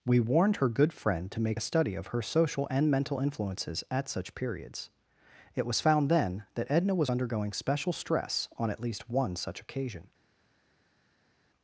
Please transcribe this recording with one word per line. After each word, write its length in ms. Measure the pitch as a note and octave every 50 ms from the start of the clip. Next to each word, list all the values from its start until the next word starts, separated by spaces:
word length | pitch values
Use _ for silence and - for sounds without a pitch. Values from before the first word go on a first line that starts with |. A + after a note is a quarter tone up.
| _
We 160 | B2 B2 B2
warned 360 | A#2 A2+ B2+ D#3+ F#3 G#3+ G3+
her 120 | - C#3+ B2
good 240 | A2 C3+ C#3+ E3+ -
friend 360 | - - G#2+ F#2 E2 F2+ F#2+
to 100 | - A2+
make 220 | A2+ A2+ A2
a 40 | A2
study 340 | - - - D#3+ D#3 A#2 F#2
of 140 | F#2 F#2+ -
her 120 | - A#2+
social 480 | A2 - - E3 E3 D3+ - - C#3 -
and 200 | C3+ C#3 D3+ D3+
mental 280 | C#3 C3+ C#3 - C#3+ B2+
influences 640 | C3+ C#3+ C#3 - G#2 G2 F#2+ - - - E2 - - _
at 200 | B2+ C3 C3 -
such 240 | - G2+ F2+ - _
periods. 560 | - C3 B2 G2 D2+ C#2 B1 - - - - _ _ _ _ _ _ _ - - - - - _
It 100 | C3 -
was 160 | A#2+ - -
found 300 | - D#3 D#3 D3+ C#3+ C3+
then 340 | E3 E3 A#2 F2+ F2+ G#2 - _ _
that 160 | A#2+ A#2 -
Edna 240 | C#3 E3+ F3+ G3 F#3+
was 160 | F3+ D3+
undergoing 460 | B2+ B2 B2+ B2+ A#2 A#2 G#2+ G#2 G2+ -
special 400 | - - - C#3+ D3 - F#3 E3+
stress 540 | - - - E3 - - - - - - - -
on 140 | - A#2 A2
at 80 | - -
least 280 | A2+ A#2+ G#2+ - -
one 280 | - A#2 C3+ C3 G2 F2+
such 240 | - - F2+ F2+ -
occasion. 480 | - - - C3+ C3+ B2 G2+ E2 F2 - _ _ _ _ _ _ _ _ _ _ _ _ _ _ _ _ _ _ _ _ _ _ _ _ _ _ _ _ _ _